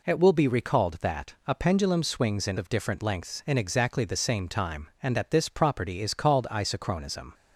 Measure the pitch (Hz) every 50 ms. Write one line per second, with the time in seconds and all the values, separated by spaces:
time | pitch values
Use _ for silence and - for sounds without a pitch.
0 | _ - 170 151 175 190 180 156 151 127 120 120 - - - 127 98 87 80 -
1 | - 90 80 73 67 - - _ _ - 135 _ - 175 190 202 208 190 180 170
2 | 151 - - - 131 110 101 101 - 101 95 92 95 - - 104 - - 101 92
3 | 117 110 98 90 87 - - - - - 143 127 104 87 - 127 120 123 - 143
4 | 117 87 95 - - - 120 101 92 85 - 110 95 82 78 76 73 - _ _
5 | - 131 120 110 - _ - 160 - - _ - 165 147 - - - - 90 90
6 | 107 101 - - - 151 143 131 117 - 107 107 101 - - 95 - - 98 78
7 | 71 71 - - - - - _ _ _ _